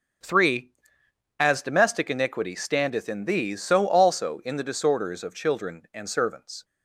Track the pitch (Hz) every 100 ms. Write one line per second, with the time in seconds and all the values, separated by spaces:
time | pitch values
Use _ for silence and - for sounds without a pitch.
0 | _ _ - 185 175 123 123 _ _ _
1 | _ _ _ _ 147 139 - 156 220 -
2 | 151 131 131 - 92 92 - 143 143 120
3 | - 104 104 196 104 101 - 185 202 180
4 | 185 175 85 78 123 143 135 131 151 135
5 | 95 87 - - 160 127 92 85 _ 110
6 | 104 - 117 67 - - _ _